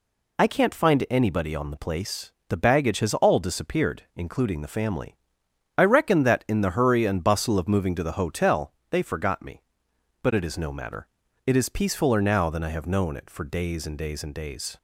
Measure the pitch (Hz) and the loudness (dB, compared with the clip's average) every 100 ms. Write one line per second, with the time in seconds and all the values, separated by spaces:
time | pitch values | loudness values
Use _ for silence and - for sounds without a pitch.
0 | _ _ _ - 226 - 240 - 160 143 | _ _ _ 0 2 4 0 4 4 4
1 | - 127 113 82 78 78 73 73 - 82 | 4 2 2 2 -2 -4 -6 -6 -4 -4
2 | 101 - - _ _ 92 117 139 135 101 | -4 -10 -12 _ _ 0 4 4 2 0
3 | 107 - 208 139 87 - - 160 104 - | -2 4 4 4 0 -6 -4 -2 -2 -2
4 | _ - 87 - 120 78 76 110 110 82 | _ -10 -8 -2 -2 -2 -4 -4 -2 -4
5 | 57 _ _ _ _ _ _ - 190 262 | -6 _ _ _ _ _ _ 0 4 4
6 | 294 175 127 107 - 107 98 117 127 120 | 4 2 4 2 0 0 0 2 2 4
7 | 107 95 98 104 - 101 87 101 95 90 | 2 2 2 2 2 0 2 0 0 -2
8 | 80 80 85 - 190 95 73 _ _ 180 | -4 -2 -4 0 0 0 -4 _ _ -4
9 | 180 - 101 90 69 - _ _ _ _ | -4 -4 -2 -4 -8 -16 _ _ _ _
10 | _ _ 131 110 85 82 78 69 58 50 | _ _ 0 0 -2 -6 -6 -6 -10 -12
11 | - _ _ _ - 131 120 - 202 - | -16 _ _ _ 0 0 0 -2 -4 0
12 | 147 110 101 104 85 82 80 80 82 98 | 2 2 4 2 0 -2 -4 -6 -2 -2
13 | 87 69 - - 76 87 87 85 78 76 | -2 -6 -12 -12 -6 -4 -4 -6 -8 -6
14 | 78 73 78 73 76 - - - | -6 -6 -8 -8 -10 -10 -12 -12